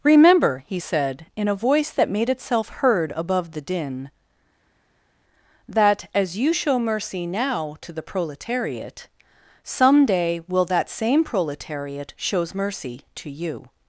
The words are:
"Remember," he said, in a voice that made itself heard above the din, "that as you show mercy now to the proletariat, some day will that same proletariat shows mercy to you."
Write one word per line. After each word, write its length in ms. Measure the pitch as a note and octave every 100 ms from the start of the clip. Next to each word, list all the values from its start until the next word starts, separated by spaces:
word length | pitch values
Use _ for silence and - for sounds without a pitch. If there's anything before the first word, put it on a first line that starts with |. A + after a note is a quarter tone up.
"Remember," 600 | C#4+ D4+ E4 F#4 F3+ C3
he 140 | - F#3
said, 500 | - D#3+ C#3 D3+ D#3+
in 140 | - G#3
a 60 |
voice 360 | G3 A#3 D4 C#4+
that 180 | - A#3
made 200 | G#3 A3+
itself 400 | C4 - A#3 G#3+
heard 420 | - C4 G3 D#3+ -
above 340 | E3+ F#3 E3+
the 100 | D#3
din, 500 | C#3+ F#3 C#3+ C3 C3+ _ _ _ _ _ _ _ _ _ _ _ _ _ _ _ -
"that 420 | G3+ G#3 G#3 -
as 240 | G3+ F#3+ F3+
you 160 | C#4
show 240 | E4 D#4 B3+
mercy 480 | A3+ G#3+ - F#3 E3+
now 500 | F#3+ C#4 G3+ D3+ D3+
to 100 | -
the 100 | D#3+
proletariat, 1040 | - F#3+ E3 C#3+ - B3 F#3+ A#2+ A2 - - _ _ _ _ _
some 420 | - - C4 D4 C4
day 360 | F#3 E3+ E3+ E3
will 180 | F#3 F3
that 240 | F3+ -
same 340 | - A3+ D4
proletariat 920 | D#4 G3+ D#3 D3 - D3 C#3+ C#3 C#3+ -
shows 380 | - F#3+ E3+
mercy 480 | F#3+ G3+ G3 B2+ B2 _ -
to 140 | D3+
you." 400 | C#3+ E3+ A#2+ - _